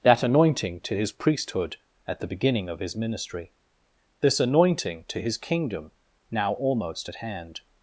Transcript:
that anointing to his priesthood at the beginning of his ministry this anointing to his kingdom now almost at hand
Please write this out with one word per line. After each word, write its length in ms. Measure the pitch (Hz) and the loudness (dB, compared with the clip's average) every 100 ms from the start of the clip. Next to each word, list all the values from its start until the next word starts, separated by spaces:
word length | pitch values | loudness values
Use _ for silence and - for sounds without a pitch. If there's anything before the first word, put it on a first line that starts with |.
that 200 | 123 120 | 8 6
anointing 580 | 120 139 160 - 92 87 | 6 6 6 4 -4 -6
to 140 | - | -4
his 160 | 101 104 | -2 -2
priesthood 640 | - - 151 - - 85 - _ _ - | 0 0 0 -4 -4 -4 -6 _ _ -10
at 120 | 90 | -8
the 80 | 87 | -6
beginning 420 | 98 135 117 90 | -2 0 0 -4
of 100 | 80 | -8
his 160 | 92 | -6
ministry 560 | 110 113 107 - 87 85 _ _ _ _ _ _ _ | -6 -6 -6 -8 -10 -12 _ _ _ _ _ _ _
this 180 | 143 - | 0 2
anointing 680 | 127 147 180 170 95 82 - | 2 4 4 2 -4 -8 -8
to 120 | 110 | -6
his 160 | 113 110 | -6 -8
kingdom 540 | - 170 143 87 78 _ _ _ _ | -4 -4 -4 -6 -10 _ _ _ _
now 220 | 113 101 | -4 -2
almost 540 | 107 135 123 87 82 - | -2 -2 -2 -4 -8 -10
at 60 | |
hand 440 | - 113 95 85 80 _ _ | -10 -8 -8 -10 -16 _ _